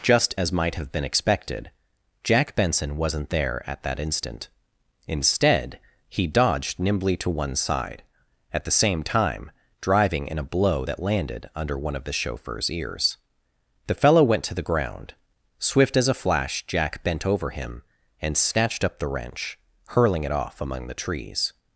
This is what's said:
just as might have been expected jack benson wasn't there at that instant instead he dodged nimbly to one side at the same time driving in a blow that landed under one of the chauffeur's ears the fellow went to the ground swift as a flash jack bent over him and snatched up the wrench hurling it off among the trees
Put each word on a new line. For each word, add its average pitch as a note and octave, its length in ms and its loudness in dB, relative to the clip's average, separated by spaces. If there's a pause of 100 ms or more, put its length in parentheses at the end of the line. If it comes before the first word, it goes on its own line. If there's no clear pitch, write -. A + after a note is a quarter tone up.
just - 360 4
as F2 160 0
might E2+ 220 0
have C#2 180 -6
been D2+ 100 -2
expected - 680 -2 (520)
jack B2 320 2
benson D#2 420 0
wasn't D2+ 340 -2
there C2+ 360 -2
at C#2 160 -8
that C2+ 160 -4
instant C#2+ 480 -6 (600)
instead E2 720 2 (280)
he - 180 -2
dodged D#2+ 540 2
nimbly F#2 380 2
to - 120 -2
one D2 260 -2
side B1+ 480 -2 (500)
at - 120 -2
the - 60 -6
same F#2 320 2
time D2 480 0 (300)
driving F#2+ 460 2
in D#2 120 -2
a D2 40 -2
blow E2 420 2
that - 200 -4
landed F2 520 -2
under D2 240 -4
one D2 160 -4
of C2+ 100 -8
the C#2+ 80 -6
chauffeur's - 580 -6
ears - 460 -4 (680)
the G#2 80 0
fellow D#3 280 6
went A2+ 220 4
to G#2 100 -8
the F2+ 80 -4
ground A#1+ 520 -2 (440)
swift - 380 4
as B2+ 120 4
a B2 60 2
flash - 520 -2
jack D#2+ 360 -2
bent E2 220 -2
over F#2+ 260 0
him A#1+ 320 -10 (380)
and D#2 160 -2
snatched - 480 0
up - 140 -2
the D2+ 80 -4
wrench B1+ 520 -8 (300)
hurling G2 360 4
it C#2 60 -2
off C#2+ 300 -2
among B1+ 260 -6
the B1 80 -10
trees A1+ 580 -6 (240)